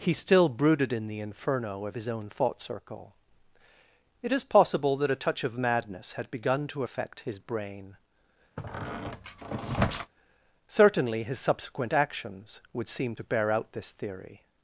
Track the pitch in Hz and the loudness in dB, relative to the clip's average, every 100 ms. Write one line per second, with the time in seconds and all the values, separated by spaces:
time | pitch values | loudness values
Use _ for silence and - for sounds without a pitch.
0 | - 156 - 185 170 117 147 147 131 117 | 2 0 6 6 6 4 4 4 2 0
1 | 110 107 104 104 - 131 113 98 104 107 | -4 -6 -8 -6 -2 -2 -2 -4 -6 -6
2 | 110 113 104 - 127 - - 104 - 113 | -6 -6 -8 0 0 0 -10 -10 -10 -16
3 | - _ _ _ _ _ _ _ _ _ | -16 _ _ _ _ _ _ _ _ _
4 | _ _ 240 269 - 208 175 160 139 139 | _ _ -2 -2 6 6 6 2 0 2
5 | 143 131 - 156 131 117 123 120 107 90 | 0 2 0 -2 -4 -2 0 0 -2 -10
6 | - - 120 127 127 135 147 147 123 - | -10 -10 -8 -4 -2 0 -2 -6 -6 -6
7 | 113 - - 98 - 113 101 98 95 101 | -8 -8 -10 -10 -6 -6 -6 -12 -16 -20
8 | _ _ _ _ _ - - - - - | _ _ _ _ _ -14 -12 -10 -10 -10
9 | - - - - - - - - - - | -10 -12 -16 -18 -10 -10 -4 2 4 2
10 | - _ _ _ _ _ _ - 208 185 | -8 _ _ _ _ _ _ 8 8 8
11 | 123 113 113 135 - 147 - - 117 156 | 0 -2 -2 0 0 0 -4 -6 0 2
12 | 143 - 107 95 107 - _ 127 113 - | 0 -2 -10 -12 -14 -16 _ -6 -4 -2
13 | 120 110 110 117 107 107 - 117 - - | -4 -6 -2 0 2 0 -2 -10 -10 -8
14 | 110 95 98 - _ _ | -10 -8 -14 -20 _ _